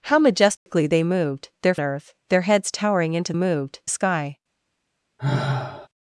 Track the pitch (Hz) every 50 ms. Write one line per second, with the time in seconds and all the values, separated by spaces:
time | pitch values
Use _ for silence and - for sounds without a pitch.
0 | - - 285 311 311 269 185 - 202 208 - _ _ _ - 170 151 147 165 165
1 | 165 170 185 185 165 143 139 135 - _ _ _ - 180 180 - 143 143 139 143
2 | _ - _ _ _ _ 190 185 175 190 214 202 190 - - - 208 208 202 180
3 | 165 160 165 170 175 - 165 170 180 185 170 147 139 139 - - _ - - -
4 | - 190 180 160 147 143 139 _ _ _ _ _ _ _ _ _ _ _ _ _
5 | _ _ _ _ 135 139 135 131 - 135 135 127 117 - - - - _ _ _